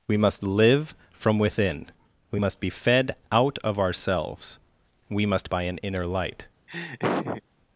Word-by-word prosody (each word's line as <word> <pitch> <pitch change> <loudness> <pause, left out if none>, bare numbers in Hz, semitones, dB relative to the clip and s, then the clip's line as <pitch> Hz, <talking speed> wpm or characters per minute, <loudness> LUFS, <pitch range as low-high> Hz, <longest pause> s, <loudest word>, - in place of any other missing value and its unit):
We 105 - +2
must 105 -1 +2
live 115 +11 +4 0.2
from 110 -1 +1
within. 105 0 0 0.4
We 100 - -2
must 100 -2 -1
be 95 - -1
fed 130 +7 +2 0.2
out 125 +6 +3
of 105 -1 -2
ourselves. 95 -2 -2 0.5
We 105 0 0
must 95 -2 -1
by 90 -1 -1
an 90 0 -4
inner 95 -3 -4
light. 90 -1 -4
105 Hz, 140 wpm, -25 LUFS, 95-110 Hz, 0.5 s, live